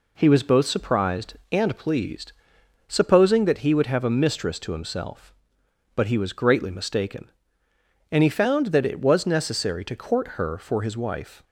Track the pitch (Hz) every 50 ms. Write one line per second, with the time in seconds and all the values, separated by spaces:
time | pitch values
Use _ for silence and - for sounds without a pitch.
0 | _ _ _ - 165 156 143 135 120 - 127 131 147 - - 190 - - 123 104
1 | 98 92 90 110 107 - - - _ _ - 190 226 - - - - 165 160 127
2 | 95 - - - - - _ _ _ _ _ _ _ _ _ _ _ _ - -
3 | 180 - 190 180 190 190 220 226 220 175 147 - - 147 156 151 147 127 135 123
4 | 123 117 117 127 151 151 - - - 87 80 - - - 85 80 82 - - 92
5 | 64 - - - - - _ _ _ _ _ _ _ _ _ _ _ _ _ -
6 | 107 104 120 107 98 92 - - 120 120 131 123 - 95 87 98 - - - 110
7 | 98 98 - - - _ _ _ _ _ _ _ _ _ _ _ _ _ _ _
8 | _ _ 160 151 156 151 - - 208 240 277 294 294 208 160 143 127 - - -
9 | 131 135 151 - - 185 165 156 151 - 113 - - 104 85 87 87 - 120 -
10 | - - 240 247 - - - - 92 78 80 87 - - 127 104 98 113 104 117
11 | 120 110 87 73 - - - - _ _